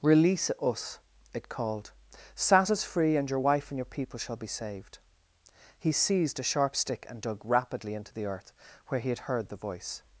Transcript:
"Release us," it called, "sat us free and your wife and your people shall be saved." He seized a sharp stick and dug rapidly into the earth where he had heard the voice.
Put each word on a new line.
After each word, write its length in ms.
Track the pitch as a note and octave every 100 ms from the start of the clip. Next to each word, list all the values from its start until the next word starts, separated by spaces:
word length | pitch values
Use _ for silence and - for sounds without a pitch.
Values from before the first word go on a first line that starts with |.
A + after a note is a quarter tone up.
"Release 480 | D3 D#3 E3+ F#3 - -
us," 380 | C#3 A2 - - _ _ -
it 160 | A#2+ -
called, 440 | - A2+ G#2+ - - _ - -
"sat 380 | - - F#3+ F#3+
us 120 | G#3+
free 340 | - F3 D#3+ D3+
and 120 | C#3
your 100 | C3+
wife 300 | C3+ C#3+ -
and 80 | C#3
your 160 | B2+
people 240 | - C3 A#2+
shall 180 | -
be 120 | A2+ A2
saved." 500 | - A2 G2 - - _ _ _ _ _ _ - _
He 140 | D#3+
seized 480 | - - F#3+ D#3 -
a 40 |
sharp 320 | B2+ D3 C#3
stick 300 | - - A#2 -
and 140 | A#2
dug 240 | A2+ G#2
rapidly 480 | A2 A#2+ B2+ B2+ G#2+
into 180 | G#2+ G#2
the 140 | A#2
earth 260 | G#2 F#2+ - _ - - -
where 140 | C3
he 80 | B2
had 200 | A#2+ -
heard 200 | B2 G#2
the 140 | G2+
voice. 380 | G#2+ F2+ - - _ _